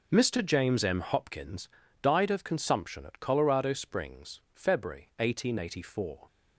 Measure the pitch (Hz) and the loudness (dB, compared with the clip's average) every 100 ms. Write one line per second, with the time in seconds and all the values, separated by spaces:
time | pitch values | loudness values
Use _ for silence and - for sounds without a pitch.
0 | _ 190 247 247 180 147 131 123 101 90 | _ 4 4 0 2 2 4 2 2 0
1 | - - - - 69 - - - _ _ | 0 -2 -2 -12 -10 -10 -12 -20 _ _
2 | 139 165 202 196 - 160 - 123 - - | 2 4 2 -2 -2 -4 0 0 0 -12
3 | - - - 139 151 135 135 139 - 101 | -14 -10 0 2 4 2 0 -4 -4 -6
4 | 73 65 69 - _ _ - 170 90 71 | -6 -12 -18 -20 _ _ 0 0 -2 -10
5 | - - 117 120 123 110 85 87 - - | -16 -2 -2 0 -2 -2 -4 -8 -8 -6
6 | 90 69 - _ _ | -6 -8 -18 _ _